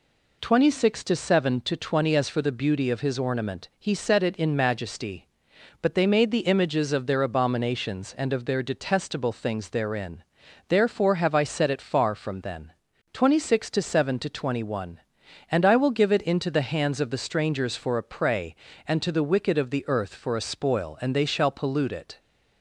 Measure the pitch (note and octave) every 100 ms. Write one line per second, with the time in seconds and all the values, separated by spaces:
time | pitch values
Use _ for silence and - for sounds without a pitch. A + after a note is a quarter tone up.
0 | _ _ _ _ - A#3 D4 - A3+ -
1 | - F3 - E3 C3 B2+ - E3+ - D#3
2 | D#3 D3+ C3+ D#3 C#3+ A#2+ C#3+ D3 B2+ A#2
3 | C#3+ B2+ B2+ B2 G#2+ F#2 - _ G#3 G3+
4 | - G#3 F3+ F#3+ D#3+ C#3+ B2+ A#2+ A#2 -
5 | A2 F2+ _ _ _ - - _ E3 F#3
6 | F#3+ G#3 A3+ A3+ F3+ F#3+ F3 D#3 D3 C#3+
7 | B2+ C3+ C3+ B2+ B2+ B2 A#2+ B2+ - F#2+
8 | G2 - C3+ C3 B2 C3 B2 B2+ - F#3+
9 | - D3+ A#2+ - B2+ A2 G2 A#2+ G#2+ G#2+
10 | F#2 E2 _ _ - - _ F#3 A#3 -
11 | G3 F#3 E3+ D3+ D3 - D3+ C3+ - D3
12 | A2+ G#2 - F#2+ F#2+ E2 D#2+ _ _ _
13 | _ - C4 D4+ - A3 - - - E3
14 | C3+ B2+ C#3+ - C#3 A#2+ A2 G2+ F2+ E2+
15 | _ _ - - - E3 F#3 A#3+ C#4+ A3+
16 | G#3 G3+ G3+ F3 E3+ D3+ B2+ D#3 D3 C3+
17 | C3 B2+ - E3 D#3 C#3 B2 - C3 A#2
18 | - - D3 G#2+ E2 - - - - D#3+
19 | F3 D#3+ D3 G3 G3 D3+ B2+ C#3+ - B2+
20 | G2+ - C3+ A2+ - - C#3+ A#2 E2 -
21 | C3 C3 D3 - C#3+ - C#3 C#3 C3+ F#2
22 | - - _ _ _ _